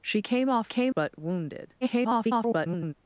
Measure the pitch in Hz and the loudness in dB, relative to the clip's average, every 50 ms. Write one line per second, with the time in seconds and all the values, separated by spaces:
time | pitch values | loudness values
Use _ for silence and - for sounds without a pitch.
0 | - - - 214 202 - 247 247 262 262 254 233 214 - - 247 247 262 262 - | -4 0 -2 -2 0 0 0 0 2 2 2 0 0 0 -2 0 0 2 2 0
1 | 151 - - - 156 165 185 180 160 143 - - - - - _ 254 247 - 240 | -2 -2 -4 -6 -4 -4 -2 -2 -4 -4 -8 -10 -14 -16 -6 _ -2 0 2 2
2 | 247 226 254 233 220 226 247 233 226 233 220 165 151 165 175 175 165 156 147 _ | 2 2 2 2 2 2 0 2 2 2 2 2 0 0 -2 -2 -4 -6 -6 _
3 | _ | _